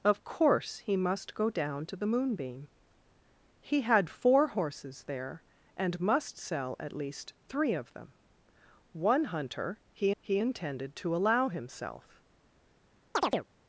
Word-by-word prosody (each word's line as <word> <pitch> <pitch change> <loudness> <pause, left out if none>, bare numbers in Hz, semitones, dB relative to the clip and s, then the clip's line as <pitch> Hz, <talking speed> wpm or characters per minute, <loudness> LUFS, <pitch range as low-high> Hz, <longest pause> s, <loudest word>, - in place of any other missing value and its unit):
Of 210 0 +4
course 310 -3 +3
he 200 -4 0
must 185 +1 -1
go 215 +1 +2
down 150 -7 -3
to 195 - -7
the 205 +2 -3
Moonbeam. 190 - -1 0.9
He 290 -1 +1
had 220 -8 +5
four 270 - +6
horses 145 - -5
there, 135 +3 -6 0.3
and 180 -2 -1
must 220 - +1
sell 135 -7 -4
at 150 - -8
least 140 -1 -7 0.2
three 300 +3 +1
of - - -5
them. - - -15 0.8
One 225 - +3
hunter 165 - -5
he 200 -2 +2
he 195 -1 0
intended 145 - -3
to 170 -3 -1
allow 225 +8 +4
himself. 130 - -9
185 Hz, 130 wpm, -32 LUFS, 145-225 Hz, 0.9 s, four